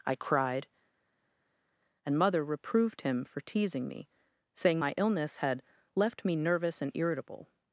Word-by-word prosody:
I 130 - +1
cried, 135 -2 +1 1.4
and 145 0 +1
mother 175 -2 +4
reproved 220 +10 0
him 130 -2 -1
for 145 - -9
teasing 185 -7 -1
me, - - -11 0.5
saying 175 -3 +3
my 145 -3 0
illness 180 -8 +1
had 130 -2 -1 0.3
left 210 +3 +1
me 180 -3 +2
nervous 170 +1 +1
and 140 -1 -2
irritable. 165 0 -3
155 Hz, 140 wpm, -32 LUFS, 140-185 Hz, 1.4 s, mother